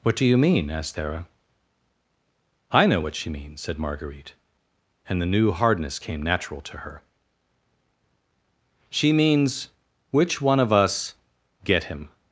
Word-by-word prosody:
"What 115 0 +1
do 130 - +1
you 125 0 +5
mean?" 135 - +3
asked 80 0 -6
Thera. 80 +3 -7 1.4
"I - - +6
know - - +2
what - - -6
she - - -6
means," 75 0 -12
said 80 0 -7
Marguerite, 75 -2 -9 0.7
and 90 - -2
the 85 - -2
new 105 +4 +2
hardness 80 - 0
came 75 -1 -9
natural 90 +3 -3
to - - -14
her. - - -14 1.9
"She 150 0 +2
means, 145 -3 +2 0.4
which 160 +4 +2
one 135 -1 +3
of 120 -4 +2
us 100 -1 +2 0.5
get - - +2
him?" 75 0 -12
95 Hz, 140 wpm, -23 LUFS, -, 1.9 s, I